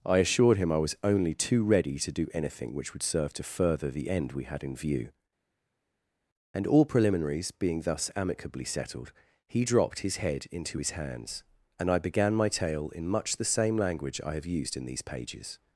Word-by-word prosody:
I 95 - +4
assured 105 +6 +7
him 90 -4 +1
I 80 - +3
was 75 -1 0
only 95 -6 +3
too 120 -3 +3
ready 70 -10 +3
to - - -1
do - - -2
anything - - -5
which - - -7
would - - -7
serve 75 -3 0
to - - -7
further 80 -6 0
the 75 +4 -6
end 90 -9 -1
we - - -6
had - - -8
in 70 -1 -6
view; 70 -3 -3 1.4
and 100 +2 -2
all 150 +1 +9
preliminaries 95 - +2
being 80 -4 -2
thus - - -1
amicably 65 -1 -5
settled - - -6 0.3
he 120 +1 +1
dropped 120 -1 +3
his 95 0 -2
head 70 -6 -3
into - - -6
his - - -1
hands 65 -5 -8 0.4
and 90 +1 0
I 90 - +4
began 100 +4 +2
my 110 -1 +3
tale 75 -5 -2
in 85 -1 -8
much 110 +4 0
the 115 - -4
same 110 0 +3
language 80 -9 -2
I 75 - -4
have 80 +1 -6
used 80 -8 -3
in 65 -1 -8
these 65 0 -6
pages. - - -9
85 Hz, 200 wpm, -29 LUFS, 75-100 Hz, 1.4 s, all